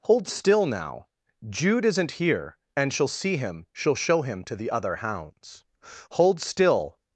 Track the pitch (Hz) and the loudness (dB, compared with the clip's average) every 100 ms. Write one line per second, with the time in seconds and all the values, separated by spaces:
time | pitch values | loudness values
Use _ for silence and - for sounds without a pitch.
0 | - 240 190 - 196 208 175 101 78 62 | 4 2 2 0 4 4 2 -2 -6 -12
1 | - _ _ _ 113 98 175 233 226 185 | -18 _ _ _ -12 0 2 4 2 0
2 | 160 - 170 101 73 _ _ - 139 - | -2 -2 0 0 -4 _ _ -2 -2 0
3 | 135 - 196 170 110 82 - - 156 135 | -2 -2 -2 -2 -4 -8 -14 -2 0 0
4 | - 165 131 98 92 104 110 117 98 85 | 2 0 0 -8 -8 -8 -4 -2 -2 -4
5 | 110 98 78 _ - - _ _ - - | -4 -6 -10 _ -20 -20 _ _ -20 -20
6 | - - 180 170 - - 185 113 73 _ | -6 4 4 4 -4 2 4 4 -2 _
7 | _ | _